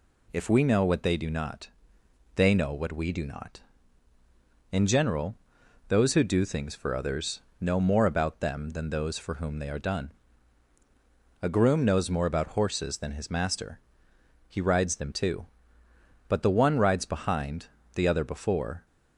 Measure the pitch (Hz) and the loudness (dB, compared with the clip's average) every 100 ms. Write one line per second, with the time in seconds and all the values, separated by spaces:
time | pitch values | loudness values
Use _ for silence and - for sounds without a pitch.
0 | _ _ _ 82 - 117 143 104 95 85 | _ _ _ -6 2 4 4 4 4 2
1 | 90 85 80 80 76 - - _ _ _ | 2 0 -2 -4 -6 -10 -18 _ _ _
2 | _ _ _ - 95 98 71 71 82 80 | _ _ _ 2 4 4 0 -4 -6 -4
3 | 82 85 71 - - - _ _ _ _ | -4 -4 -6 -10 -14 -18 _ _ _ _
4 | _ _ _ _ _ _ _ 95 98 127 | _ _ _ _ _ _ _ 0 4 4
5 | 151 76 82 - _ _ _ _ - 101 | 2 -2 -4 -8 _ _ _ _ 2 4
6 | 131 165 113 92 92 78 71 - 71 64 | 4 4 4 2 2 -4 -6 -8 -4 -4
7 | 69 69 - - _ _ 87 92 95 104 | -2 -4 -6 -10 _ _ -2 2 4 4
8 | 107 80 78 - 78 71 76 80 80 76 | 4 2 -2 -2 -6 -4 -8 -6 -4 -4
9 | 78 - - 78 80 76 71 73 95 95 | -4 -6 -10 -6 -6 -6 -6 -6 -4 -6
10 | 71 - _ _ _ _ _ _ _ _ | -8 -14 _ _ _ _ _ _ _ _
11 | _ _ _ _ 90 92 120 156 120 95 | _ _ _ _ -2 4 4 4 2 2
12 | 90 87 87 80 78 - 104 - 69 - | 0 0 0 0 -2 -2 -2 -4 -8 -8
13 | 76 73 76 85 90 - - - _ _ | -8 -8 -6 -4 -4 -4 -10 -16 _ _
14 | _ _ _ _ _ 101 90 90 90 - | _ _ _ _ _ -2 2 2 2 -2
15 | 73 - 95 - 87 _ _ _ _ _ | -8 -4 -4 -4 -10 _ _ _ _ _
16 | _ _ _ 92 104 98 147 147 101 95 | _ _ _ 2 4 4 4 4 2 2
17 | - 92 - 82 71 82 - _ _ - | -2 -6 -2 -2 -2 -8 -12 _ _ 0
18 | 90 82 76 87 - 87 60 82 _ _ | 2 2 -2 -4 -2 0 -2 -8 _ _
19 | _ | _